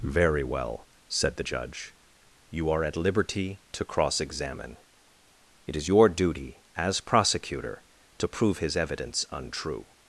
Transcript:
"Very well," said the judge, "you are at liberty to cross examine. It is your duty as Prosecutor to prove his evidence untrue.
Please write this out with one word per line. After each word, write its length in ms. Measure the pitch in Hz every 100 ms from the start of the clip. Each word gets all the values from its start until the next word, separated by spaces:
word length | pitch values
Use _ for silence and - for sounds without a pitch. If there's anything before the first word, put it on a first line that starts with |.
"Very 420 | 67 73 85 76
well," 440 | 64 65 58 55 - _ _
said 300 | - 71 -
the 60 |
judge, 540 | - 64 60 - - - _ _ _ _ _
"you 200 | 80 78
are 140 | 80
at 140 | 78 82
liberty 640 | 87 98 95 101 95 95 _
to 100 | -
cross 380 | - - 73 -
examine. 560 | 69 67 69 65 60 - _ _ _ _ _ _ _ _
It 100 | -
is 140 | 78 73
your 220 | 101 110
duty 500 | 85 92 69 65 - _ -
as 240 | 87 95
Prosecutor 840 | - 117 101 95 - 67 - - _ _ _ _
to 100 | -
prove 300 | - 110 92
his 180 | 80 85
evidence 480 | 78 71 62 - -
untrue. 560 | 73 62 - 80 58 - _